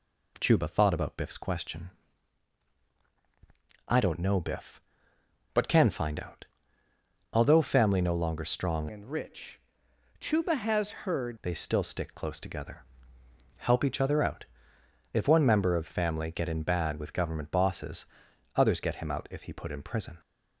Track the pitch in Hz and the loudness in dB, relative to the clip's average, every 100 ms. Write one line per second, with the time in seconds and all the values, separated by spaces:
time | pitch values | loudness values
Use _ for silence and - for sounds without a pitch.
0 | _ _ _ - - 104 80 - 104 80 | _ _ _ -6 2 2 4 2 2 2
1 | 76 - 76 - - 87 - 82 87 _ | -2 -4 -6 -4 -4 -4 -4 -8 -12 _
2 | _ _ _ _ _ _ _ _ _ _ | _ _ _ _ _ _ _ _ _ _
3 | _ _ _ _ - _ _ - - 123 | _ _ _ _ -20 _ _ -20 0 2
4 | 98 80 92 101 80 69 - - _ _ | 2 0 0 0 -2 -6 -10 -20 _ _
5 | _ _ _ _ _ - - 160 123 - | _ _ _ _ _ -2 4 6 4 4
6 | 76 76 - - - _ _ _ _ _ | -4 -4 -10 -16 -20 _ _ _ _ _
7 | _ _ _ 113 117 160 - 135 107 95 | _ _ _ 2 4 4 4 4 4 4
8 | 87 85 82 80 80 - 90 80 76 104 | 2 2 0 -2 -4 -2 0 -2 -4 -8
9 | 104 151 - - - - _ _ _ _ | -8 -8 -8 -12 -16 -18 _ _ _ _
10 | _ _ - 320 330 285 208 214 202 - | _ _ -2 0 2 0 2 0 -2 -6
11 | 202 156 120 113 90 85 - 107 90 - | -2 -2 -2 -4 -4 -4 0 0 0 -4
12 | 76 - 80 - - 76 71 - - - | -6 -6 -6 -6 -8 -8 -10 -14 -18 -20
13 | - - - - - _ - 123 139 - | -20 -20 -20 -20 -20 _ 2 4 4 0
14 | 135 147 101 - - - _ _ _ _ | 0 2 0 -2 -18 -20 _ _ _ _
15 | _ 110 120 160 135 107 92 87 80 - | _ -2 4 4 6 4 4 0 -2 -2
16 | 85 78 80 80 82 80 80 90 80 76 | -2 -2 -4 -4 -2 -2 0 0 0 -4
17 | 76 - 80 80 76 90 95 - - - | -6 -2 -2 -2 -2 0 2 0 -8 -8
18 | - - _ _ _ - 123 90 85 - | -12 -18 _ _ _ 2 2 2 -2 -4
19 | 78 71 - 78 - - - 71 - 113 | -6 -6 -6 -12 -10 -10 -8 -8 -4 -6
20 | - 80 _ _ _ _ | -6 -12 _ _ _ _